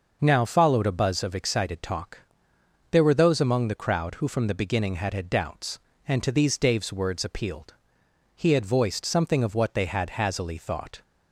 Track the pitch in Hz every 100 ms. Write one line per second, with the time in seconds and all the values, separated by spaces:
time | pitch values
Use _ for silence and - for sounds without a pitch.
0 | _ _ 147 135 117 - 165 123 104 87
1 | 98 92 101 95 - 117 92 85 - 85
2 | - - _ _ _ _ _ _ _ 170
3 | 151 143 170 156 131 123 117 104 - 90
4 | 85 - 143 - 110 95 98 117 101 90
5 | 98 101 90 107 78 - - - _ _
6 | - 131 135 131 147 - 135 113 - 95
7 | 95 90 110 - 101 78 - _ _ _
8 | _ _ _ _ 170 139 101 127 107 -
9 | - 170 165 143 113 107 113 - 90 101
10 | 87 - 104 95 85 82 - 82 - -
11 | _ _ _